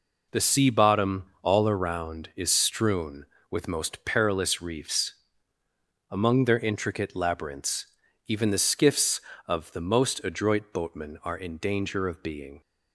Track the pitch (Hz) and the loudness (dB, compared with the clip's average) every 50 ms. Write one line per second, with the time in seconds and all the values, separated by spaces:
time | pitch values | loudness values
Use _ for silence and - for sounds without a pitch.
0 | _ _ _ _ _ _ - 107 - - - 143 139 131 117 113 107 107 104 104 | _ _ _ _ _ _ -2 -2 0 2 2 4 4 4 6 6 6 8 8 6
1 | 98 98 95 95 95 - _ _ - 90 95 107 107 107 104 95 90 85 85 85 | 4 2 0 -2 -6 -12 _ _ 2 4 4 6 6 4 2 0 0 -2 -2 -4
2 | 82 80 80 80 80 - _ - 90 - - - - - - - 113 110 98 90 | -6 -6 -8 -10 -12 -12 _ -6 -2 0 2 2 0 0 0 0 0 2 2 0
3 | 80 73 71 71 71 _ _ _ _ _ 92 87 - - 87 80 80 - - - | -2 -6 -10 -14 -18 _ _ _ _ _ -6 -6 -4 -4 -4 -4 -4 -6 -8 -10
4 | _ - - 117 110 104 98 95 92 85 - - 87 85 82 76 73 - - - | _ -2 0 2 2 2 2 0 0 -2 -4 -4 -6 -10 -10 -10 -8 -4 -4 -4
5 | - - - _ _ _ _ _ _ _ _ _ _ _ _ _ _ _ _ _ | -4 -4 -8 _ _ _ _ _ _ _ _ _ _ _ _ _ _ _ _ _
6 | _ _ 98 98 107 117 123 131 131 120 117 117 113 110 104 - - 104 - - | _ _ -4 2 2 4 4 4 4 4 2 2 2 -4 -4 -2 -4 -6 -4 -4
7 | 104 - - 92 87 85 85 - 85 73 71 69 - - - - - _ _ _ | -6 -6 -4 -2 -2 -2 -2 -2 -6 -10 -10 -8 -6 -6 -6 -6 -10 _ _ _
8 | _ _ _ _ _ - 110 101 117 107 101 95 - - - - 151 143 139 - | _ _ _ _ _ -6 -2 0 0 0 2 2 0 0 2 4 4 4 4 4
9 | - - - - - - - - _ - 87 82 80 - - 87 85 92 110 123 | 0 0 -2 -4 -8 -16 -20 -16 _ -4 -4 -4 -4 -8 -10 -8 -2 2 2 4
10 | 131 127 - - - 95 82 - 101 107 107 104 104 _ _ 87 85 82 _ 78 | 4 2 -2 -6 -6 -6 -4 -2 0 0 0 0 -2 _ _ -6 -6 -6 _ -10
11 | 76 76 76 - - 87 85 - 92 87 82 80 - 101 101 101 98 95 - 101 | -12 -12 -12 -10 -8 -8 -8 -6 -8 -10 -10 -6 -4 -2 -2 -2 -4 -4 -4 -4
12 | 95 92 82 - _ 80 78 73 69 69 69 71 _ _ _ _ _ _ | -4 -4 -6 -6 _ -8 -8 -8 -12 -14 -18 -20 _ _ _ _ _ _